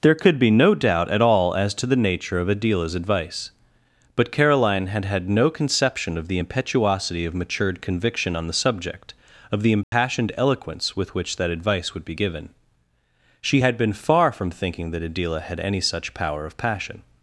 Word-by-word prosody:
There 155 Hz, +1 st, +7 dB
could 165 Hz, -2 st, +4 dB
be 125 Hz, -3 st, +6 dB
no 120 Hz, -, +7 dB
doubt 85 Hz, -, +1 dB
at 105 Hz, +2 st, +2 dB
all 110 Hz, -7 st, +5 dB
as 100 Hz, +1 st, -1 dB
to -, -, -3 dB
the 130 Hz, 0 st, +2 dB
nature 95 Hz, -2 st, -1 dB
of 90 Hz, +2 st, -2 dB
Adela's 100 Hz, -5 st, 0 dB
advice; 90 Hz, -2 st, -3 dB, 0.6 s
but -, -, +1 dB
Caroline 120 Hz, -10 st, +3 dB
had 100 Hz, 0 st, -4 dB
had 100 Hz, -2 st, -3 dB
no 115 Hz, +10 st, +4 dB
conception 135 Hz, -, 0 dB
of 80 Hz, -1 st, -7 dB
the 95 Hz, -1 st, -2 dB
impetuosity 95 Hz, -4 st, -1 dB
of 85 Hz, +2 st, -7 dB
matured 90 Hz, +1 st, -3 dB
conviction 95 Hz, 0 st, -2 dB
on 80 Hz, 0 st, -6 dB
the 85 Hz, -, -7 dB
subject, 90 Hz, -3 st, -2 dB, 0.4 s
of 105 Hz, -, -1 dB
the 115 Hz, 0 st, +4 dB
impassioned 120 Hz, +1 st, 0 dB
eloquence 130 Hz, +1 st, -1 dB
with -, -, -5 dB
which -, -, -3 dB
that -, -, -2 dB
advice 90 Hz, +2 st, -2 dB
would -, -, -11 dB
be 80 Hz, -, -9 dB
given. 85 Hz, -5 st, -4 dB, 0.9 s
She 140 Hz, -2 st, +3 dB
had 125 Hz, -2 st, +2 dB
been 115 Hz, -3 st, +1 dB
far 155 Hz, +10 st, +3 dB
from 95 Hz, -6 st, -5 dB
thinking 85 Hz, -1 st, -6 dB
that 85 Hz, 0 st, -6 dB
Adela 85 Hz, 0 st, -4 dB
had 90 Hz, +1 st, -8 dB
any 100 Hz, +1 st, -2 dB
such 85 Hz, -2 st, -1 dB
power 75 Hz, 0 st, -4 dB
of 75 Hz, -, -12 dB
passion. 115 Hz, -4 st, -5 dB
100 Hz, 190 wpm, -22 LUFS, 85-120 Hz, 0.9 s, There